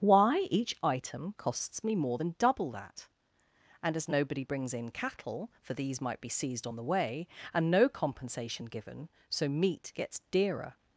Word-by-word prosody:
Why, 210 - +8
each 235 +1 +2
item 160 +9 -1
costs - - -2
me 220 0 +1
more 130 -9 +1
than 165 +5 -2
double 250 +3 +4
that; - - -12 0.7
and 165 -1 +1
as 160 0 -2
nobody 145 -3 +1
brings 130 -1 -3
in 120 -1 -5
cattle, 245 - -5
for - - -6
these 135 -2 -3
might 120 -3 -3
be 120 - -9
seized 125 -2 -2
on 115 - -7
the 115 - -8
way, 175 0 0 0.3
and 165 0 +3
no 245 +9 +8
compensation 125 - -4
given, 115 +7 -11 0.2
so 155 - +1
meat 165 +4 0
gets - - -4
dearer. 190 0 +1
155 Hz, 170 wpm, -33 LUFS, 130-195 Hz, 0.7 s, Why